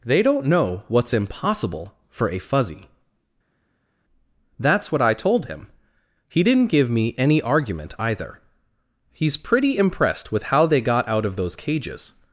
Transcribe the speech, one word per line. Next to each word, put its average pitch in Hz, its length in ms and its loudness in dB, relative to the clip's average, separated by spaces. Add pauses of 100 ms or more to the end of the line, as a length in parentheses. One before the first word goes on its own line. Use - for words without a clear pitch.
"They 143 200 2
don't 269 240 2
know 110 400 2
what's 120 260 2
impossible, 101 800 -2 (140)
for 107 220 -2
a 92 80 -4
Fuzzy." 101 500 -4 (1700)
"That's 151 320 0
what 147 100 0
I 113 120 4
told 190 320 0
him. 76 220 -12 (600)
He - 140 0
didn't 247 320 4
give 139 160 4
me 117 280 0
any 147 220 2
argument, 110 600 -4
either. 104 420 -6 (680)
He's 151 260 -2
pretty 269 400 0
impressed 165 540 0
with 107 120 -2
how 147 220 2
they 156 160 2
got 120 280 0
out 107 180 -2
of 95 100 -4
those 90 200 -4
cages." - 580 -8 (180)